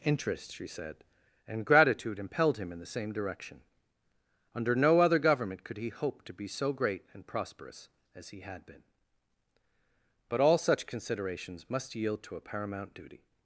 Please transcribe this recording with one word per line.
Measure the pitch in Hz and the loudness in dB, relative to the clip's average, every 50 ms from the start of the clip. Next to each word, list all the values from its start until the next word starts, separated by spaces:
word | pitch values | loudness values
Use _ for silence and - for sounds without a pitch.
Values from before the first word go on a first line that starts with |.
Interest, | - 151 151 135 - 107 87 73 - - | 4 2 2 2 2 -2 -2 -2 -6 -16
she | - - 92 | -12 -12 -12
said, | - - - 85 78 78 _ - _ _ _ _ _ _ _ _ | -10 -10 -10 -8 -10 -10 _ -18 _ _ _ _ _ _ _ _
and | - 110 113 107 | -8 -8 -6 4
gratitude | - 147 151 160 135 117 - - 117 104 98 | 6 8 8 8 8 4 0 -2 -6 -6 -6
impelled | 98 95 - - 165 156 127 | -8 -6 0 2 2 2 2
him | 107 98 87 | 0 -4 -8
in | 87 85 | -8 -10
the | 85 | -12
same | - - 123 107 107 104 | -8 -8 -6 -6 -4 -4
direction. | 107 101 98 87 _ - - 76 64 60 _ _ _ _ _ _ _ _ _ _ _ _ _ _ _ _ _ _ | -4 -4 -4 -6 _ -12 -18 -18 -20 _ _ _ _ _ _ _ _ _ _ _ _ _ _ _ _ _ _ _
Under | 120 113 117 120 | -2 0 2 4
no | 123 139 156 165 175 | 4 6 6 8 8
other | 175 170 165 156 | 8 6 6 4
government | 139 160 147 123 120 95 95 - _ | 4 4 2 4 0 -6 -6 -8 _
could | - 110 | -10 -8
he | 104 113 117 | -6 -6 -6
hope | 110 - 156 139 127 - _ | -6 -4 -4 -4 -4 -6 _
to | - 95 | -16 -10
be | - 104 | -10 -10
so | 95 - - 143 139 139 | -10 -6 -2 -2 -2 0
great | 120 131 107 98 87 _ _ - | 0 0 0 0 -2 _ _ -20
and | 104 92 | -18 -16
prosperous | - - 113 95 - - - 69 64 - - - _ _ _ _ _ _ | -6 -4 -4 -4 -4 -8 -16 -16 -16 -16 -18 -20 _ _ _ _ _ _
as | - - - | -18 -16 -16
he | - 95 | -16 -14
had | - 101 92 85 - | -14 -12 -14 -14 -14
been: | - 73 64 _ _ _ _ _ _ _ _ _ _ _ _ _ _ _ _ _ _ _ _ _ _ _ _ _ _ _ _ _ | -18 -20 -20 _ _ _ _ _ _ _ _ _ _ _ _ _ _ _ _ _ _ _ _ _ _ _ _ _ _ _ _ _
but | _ 120 117 | _ 2 4
all | 139 151 165 | 6 6 6
such | 165 - - 151 - - | 4 4 2 2 2 0
considerations | - - 113 - - 117 98 98 92 90 87 - - 90 82 - _ | -8 -8 -8 -4 -4 -4 -4 -2 -4 -6 -6 -8 -10 -12 -12 -8 _
must | 123 131 - - - | -6 -6 -4 -6 -6
yield | 117 110 107 107 101 - | -2 -2 -2 -2 -4 -8
to | - 95 | -12 -12
a | 82 | -12
paramount | _ - - 104 104 104 98 98 98 92 _ | _ -8 -6 -6 -6 -4 -6 -8 -8 -12 _
duty. | - 80 - - - _ _ _ _ _ | -18 -16 -16 -18 -20 _ _ _ _ _